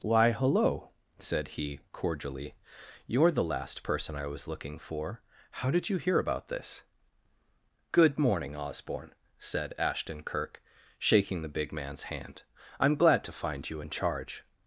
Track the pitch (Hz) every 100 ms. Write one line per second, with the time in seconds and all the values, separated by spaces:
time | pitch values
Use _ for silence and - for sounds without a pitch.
0 | 107 113 117 104 131 185 226 71 - _
1 | _ - - 82 73 - 73 69 _ -
2 | 85 80 73 67 73 - _ - - -
3 | - 120 170 139 85 69 67 - - 76
4 | - 73 71 71 - 78 - 82 - 78
5 | 80 117 _ _ _ - 131 170 - 185
6 | - 175 76 65 - - - - _ _
7 | _ _ _ _ _ _ _ _ _ -
8 | 160 143 139 92 69 73 71 - - 71
9 | - _ _ _ - 82 73 - 78 -
10 | - 76 - 76 76 - _ _ _ _
11 | - 107 95 90 78 76 76 78 69 73
12 | - 71 - - _ _ - - 143 147
13 | 165 123 - - 78 71 71 78 76 -
14 | 90 71 67 - _ _